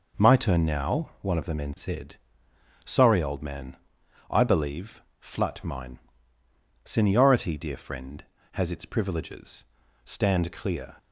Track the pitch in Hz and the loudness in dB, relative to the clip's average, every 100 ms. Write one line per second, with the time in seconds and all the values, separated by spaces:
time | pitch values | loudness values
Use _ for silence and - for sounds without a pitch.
0 | _ - 107 131 - 87 80 73 73 127 | _ 4 6 6 4 4 2 0 -2 -2
1 | - - 98 85 78 76 73 73 - 78 | -4 -8 -2 -2 -2 -4 -6 -6 -8 -8
2 | 71 - _ _ _ _ _ _ - - | -10 -20 _ _ _ _ _ _ -4 4
3 | 123 101 73 71 73 71 65 - _ _ | 6 6 2 -4 -8 -8 -12 -16 _ _
4 | _ _ _ 95 117 90 73 73 101 - | _ _ _ 0 4 2 2 -6 -10 -16
5 | _ _ - - 95 - 90 67 64 64 | _ _ -12 -4 -4 -2 -8 -6 -10 -14
6 | _ _ _ _ _ _ _ _ - 117 | _ _ _ _ _ _ _ _ -4 0
7 | 104 101 139 123 - 76 78 69 - 65 | 4 6 6 4 0 -4 -6 -8 -8 -10
8 | 65 73 - _ _ - 87 82 - - | -10 -14 -16 _ _ -4 -2 -4 -4 -4
9 | 98 82 76 - - - _ _ _ _ | -2 -4 -6 -14 -14 -18 _ _ _ _
10 | - - 104 92 87 - 104 80 64 - | -12 -2 2 2 0 -4 -4 -4 -8 -18
11 | _ | _